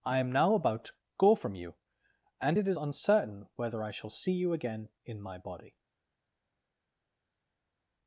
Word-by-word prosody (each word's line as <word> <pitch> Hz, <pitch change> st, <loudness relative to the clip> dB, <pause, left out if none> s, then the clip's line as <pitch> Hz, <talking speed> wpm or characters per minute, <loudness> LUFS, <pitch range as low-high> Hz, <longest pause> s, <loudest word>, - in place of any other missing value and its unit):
I 130 Hz, +1 st, 0 dB
am 130 Hz, -1 st, +1 dB
now 185 Hz, +11 st, +5 dB
about 115 Hz, -, 0 dB
to -, -, -11 dB, 0.3 s
go 205 Hz, +3 st, +8 dB
from 210 Hz, -, -4 dB
you, 85 Hz, -2 st, -11 dB, 0.7 s
and 150 Hz, +9 st, +2 dB
it 205 Hz, -2 st, +2 dB
is 185 Hz, -, +1 dB
uncertain 145 Hz, -, +1 dB
whether 115 Hz, -2 st, -4 dB
I 105 Hz, -, -6 dB
shall 105 Hz, +1 st, -8 dB
see 185 Hz, -, -1 dB
you 180 Hz, -1 st, 0 dB
again 110 Hz, -9 st, -4 dB, 0.2 s
in 110 Hz, -4 st, -10 dB
my 95 Hz, -2 st, -10 dB
body. 90 Hz, -, -13 dB
125 Hz, 155 wpm, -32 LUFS, 110-180 Hz, 0.7 s, go